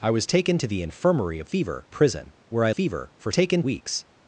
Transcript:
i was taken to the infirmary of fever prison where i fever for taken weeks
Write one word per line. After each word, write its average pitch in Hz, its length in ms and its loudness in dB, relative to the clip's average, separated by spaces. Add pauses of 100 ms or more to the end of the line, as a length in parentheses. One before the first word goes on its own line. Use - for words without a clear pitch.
i 110 60 2
was 113 160 2
taken 175 320 2
to 135 100 -2
the 101 140 -4
infirmary 87 560 0
of 78 120 -10
fever 90 480 -4
prison 127 400 2 (160)
where 113 160 0
i 110 80 4
fever 104 460 -2
for - 160 -6
taken 175 340 2
weeks - 420 -6 (220)